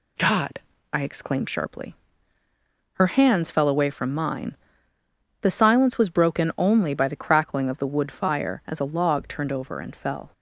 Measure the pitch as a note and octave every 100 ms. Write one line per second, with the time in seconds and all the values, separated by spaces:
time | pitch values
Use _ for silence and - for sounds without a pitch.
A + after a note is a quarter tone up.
0 | _ - - G#3 C#3+ - _ _ _ D3
1 | C#3 - - C3+ C#3+ - - - - -
2 | _ _ _ _ _ _ _ _ _ -
3 | F#3 - C4+ F#3+ D#3+ - D3 C#3 C#3+ -
4 | C3 C#3+ D#3 C#3 - - _ _ _ _
5 | _ _ _ _ F#3+ - A3 A#3+ C4 -
6 | G3+ E3+ E3 - E3 - F#3 A3+ E3 D3+
7 | C3+ D3 - D#3 - C#3 C3 C3 C#3 D3
8 | C#3+ - F#3 D3 F2 - - E3 C#3+ E3
9 | F3 C#3+ - - C#3+ C3+ C3 C#2+ D#2+ -
10 | C#3 C#3 - _